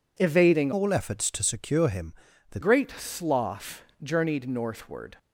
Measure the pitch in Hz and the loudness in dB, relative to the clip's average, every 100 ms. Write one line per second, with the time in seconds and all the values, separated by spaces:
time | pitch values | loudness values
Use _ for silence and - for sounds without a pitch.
0 | _ - 180 160 175 156 143 104 202 175 | _ -2 2 6 6 6 2 0 0 -2
1 | - 104 - - - 113 - 151 156 92 | -4 -4 -4 -2 -4 -4 -2 2 2 0
2 | 82 - _ _ _ - 170 262 262 - | -8 -14 _ _ _ -4 2 2 2 -8
3 | - - 165 135 104 101 - - _ _ | -12 -6 0 0 0 -6 -12 -16 _ _
4 | 139 165 165 147 123 123 117 107 - 64 | -4 0 0 -2 -4 -4 -4 -8 -14 -14
5 | 57 - _ | -14 -18 _